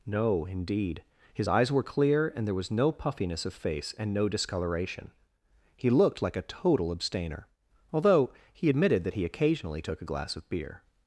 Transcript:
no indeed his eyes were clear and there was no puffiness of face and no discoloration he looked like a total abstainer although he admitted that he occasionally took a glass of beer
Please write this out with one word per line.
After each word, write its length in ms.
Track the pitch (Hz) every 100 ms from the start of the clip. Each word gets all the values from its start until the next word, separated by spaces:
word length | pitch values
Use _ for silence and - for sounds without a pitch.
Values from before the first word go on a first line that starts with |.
no 400 | - 104 113 92
indeed 580 | 90 92 87 104 95 82 _ _ _
his 180 | - 101
eyes 260 | 98 123
were 100 | 139
clear 460 | - - 143 147 156
and 180 | - 104
there 80 |
was 160 | 95 92
no 220 | 110 147
puffiness 520 | 156 143 - 90 82
of 80 | 95
face 400 | - 92 76 - -
and 140 | 107
no 160 | 101 104
discoloration 840 | 101 - 92 87 85 92 - - _ _ _ _ _ _
he 140 | _ 123
looked 320 | 127 190 -
like 160 | 92 95
a 120 | -
total 440 | - 180 139 85
abstainer 540 | 85 - 98 85 73 - _ _ _ _
although 420 | 156 202 175 127 - _
he 160 | _ 160
admitted 360 | 135 190 107 90
that 100 | 101
he 100 | 85
occasionally 560 | - 151 160 87 76
took 180 | - 78
a 100 | -
glass 260 | 71 71 -
of 120 | -
beer 340 | 90 71 - _ _